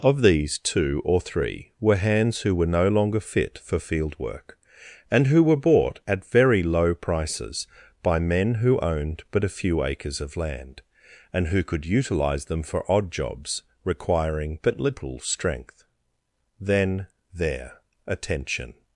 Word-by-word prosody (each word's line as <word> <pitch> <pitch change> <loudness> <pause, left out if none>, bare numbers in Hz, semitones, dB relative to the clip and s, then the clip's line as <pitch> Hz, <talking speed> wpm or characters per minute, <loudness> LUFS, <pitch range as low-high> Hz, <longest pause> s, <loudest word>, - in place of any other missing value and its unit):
Of 135 0 +4
these 75 -6 +5
two 70 +2 0
or 90 0 +3
three - - -5
were 110 -1 +5
hands 110 +3 +2
who 100 -3 +1
were 85 -1 +2
no 85 +2 +3
longer 105 +1 +2
fit - - -2
for - - -3
field 80 -2 -4
work, - - -10 0.5
and 140 - +5
who 165 +4 +7
were 155 -3 +4
bought 165 - +5
at 100 -2 -1
very 120 -5 +6
low 85 +1 +2
prices 80 -3 -4 0.3
by 85 -2 +2
men 90 +8 +1
who 125 +4 +3
owned 80 -1 -3
but 105 - 0
a 100 - +1
few 90 -4 -1
acres 70 +1 -5
of 75 0 -9
land, 65 -6 -7 0.5
and 90 -3 -1
who 95 0 +1
could 80 -2 -5
utilize 75 - 0
them 80 0 -4
for - - -4
odd 100 -4 +2
jobs - - -5 0.2
requiring 80 -2 -2
but - - +1
little 65 - -4
strength. - - -4 0.8
Then 95 -1 +1 0.3
there - - -5 0.3
attention. 60 -2 -4
90 Hz, 150 wpm, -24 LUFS, 80-105 Hz, 0.8 s, who